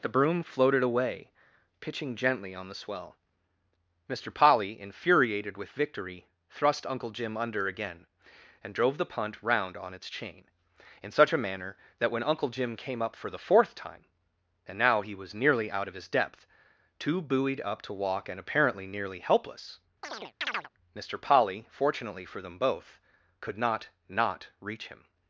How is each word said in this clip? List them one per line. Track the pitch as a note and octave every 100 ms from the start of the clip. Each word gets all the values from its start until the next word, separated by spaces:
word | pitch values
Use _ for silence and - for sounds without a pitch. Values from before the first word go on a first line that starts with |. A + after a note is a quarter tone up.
The | B2+
broom | B2 D3 F3
floated | D#3+ - C3 C3+
away, | B2+ A#2+ B2 F2+ - _ _ _ _ _
pitching | - - D3
gently | A2+ B2+ B2+ G2
on | F#2 F#2
the |
swell. | G2 - G2 E2 - _ _ _ _ _ _ _ _ -
Mister | B2+ -
Polly, | - D3+ B2+ G2 A2+
infuriated | G2 - E3 F3 B2 G#2 G#2 G2
with | G2
victory, | - D3 - F#2 F2+ _ _ _
thrust | - D3 C#3+ -
Uncle | B2+ A#2
Jim | G#2+ A2+
under | A2 A#2 G#2+ G2
again, | F#2+ G2+ E2+ F2 _ - - - _
and | G#2
drove | G2+ B2 D3
the |
punt | - - G#2+ -
round | G#2+ A#2 F#2
on | F#2 F#2
its | F#2 -
chain | - G2+ F2 _ _ _ _ - -
in | G#2
such | - D3+
a | D#3
manner | G#2 F#2+ F#2 - - _
that | A#2
when | A2+
Uncle | A#2 D#3 C3+
Jim | A#2+ B2
came | A2+ - A#2+
up | A2
for | - G#2
the | F2+
fourth | - G3+ G#3+
time | - E2+ E2+ _ _ _ _ _ _ -
and | F#2+
now | B2 A2
he | G#2
was | G2 F#2
nearly | G#2+ C#3 B2 G#2+
out | G2 G2
of |
his | F#2 -
depth, | C3 A2 - _ _ _ _ _ _
too | C#3 F3+
buoyed | D3 C3+ C3+ C3
up | G2+ A2
to | -
walk | G2 G2 F#2+ -
and | F#2+
apparently | F#2 D3 C#3 G2 F#2+
nearly | G2+ G2 F2+
helpless, | - A3 - - - - _ _ - A3 F#3+ _ C#4 A3+ D3 _ _
Mister | G#2 - -
Polly, | - C#3 G#2 G2 A2+
fortunately | - C#3 D3 A#2 F#2 F2+
for | G#2
them | F#2 F2
both, | C3 E2+ - - _ _ _ _
could | - G#2
not | A#2+ A2 - _ _
not | G2 A2+ F#2 - _
reach | G2+ A2+ -
him. | - _ _